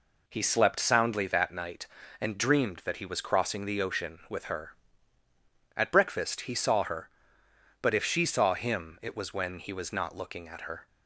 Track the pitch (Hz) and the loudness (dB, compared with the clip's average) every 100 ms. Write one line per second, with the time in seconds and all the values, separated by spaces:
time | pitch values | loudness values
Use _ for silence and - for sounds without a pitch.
0 | _ _ _ 113 - 117 104 - - 120 | _ _ _ -4 0 6 6 4 4 6
1 | 117 104 95 87 90 90 87 - - - | 6 2 2 2 2 -2 -8 -10 -16 -18
2 | - - - 98 113 147 117 85 - 87 | -20 -6 -6 -2 2 4 2 -4 -6 -6
3 | 92 90 - 98 90 101 101 101 95 - | -6 -8 2 2 2 -4 -4 -2 0 -2
4 | 80 80 - 98 - 82 80 - _ _ | -6 -10 -8 -8 -4 -6 -6 -18 _ _
5 | _ _ _ _ _ _ _ - 110 185 | _ _ _ _ _ _ _ -4 4 4
6 | 190 - 85 - - 123 - 110 92 82 | 4 -2 -4 -6 -6 -2 2 2 0 -6
7 | - _ _ _ _ _ _ _ 120 104 | -10 _ _ _ _ _ _ _ 2 2
8 | - 170 170 - 101 87 117 104 82 80 | 0 0 0 4 2 2 -2 -4 -6 -12
9 | 117 110 95 95 92 90 - 92 87 98 | -10 -6 -6 -4 -4 -6 -8 -8 -6 -4
10 | 85 87 87 87 85 82 - 85 - _ | -4 -6 -10 -10 -12 -14 -10 -12 -14 _